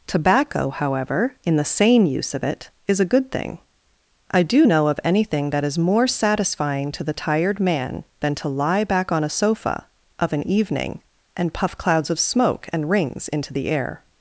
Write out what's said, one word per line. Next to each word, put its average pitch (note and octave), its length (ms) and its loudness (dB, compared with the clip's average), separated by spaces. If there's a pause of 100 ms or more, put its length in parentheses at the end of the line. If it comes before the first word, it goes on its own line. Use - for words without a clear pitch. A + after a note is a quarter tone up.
Tobacco, F3+ 600 0
however, C#3 680 -2 (100)
in E3 100 2
the D3 100 2
sane A3 400 4
use - 280 -2
of C3 100 -4
it, - 260 -4 (180)
is G3 120 0
a G3 60 4
good C4 260 2
thing. - 280 -6 (720)
I F3+ 120 4
do B3 220 4
know D#3 260 4
of C#3+ 140 0
anything D#3+ 480 0
that C#3+ 140 -2
is D3 140 -2
more G3+ 280 2
satisfying D3+ 840 -2
to - 100 -10
the D3+ 100 -4
tired E3+ 460 -2
man E3 460 -2 (160)
than D3 160 0
to - 120 -6
lie D#3 360 0
back F#3 260 -2
on D#3 140 0
a D3 40 -4
sofa, - 580 -2 (320)
of - 140 0
an D3 140 -2
evening, F#3+ 540 -2 (340)
and F3 200 -2
puff - 220 -4
clouds D#3+ 340 0
of E3 80 0
smoke - 540 0
and D#3 160 -2
rings F3+ 400 -2
into D3 240 -4
the B2+ 160 -4
air. C#3 340 -4 (180)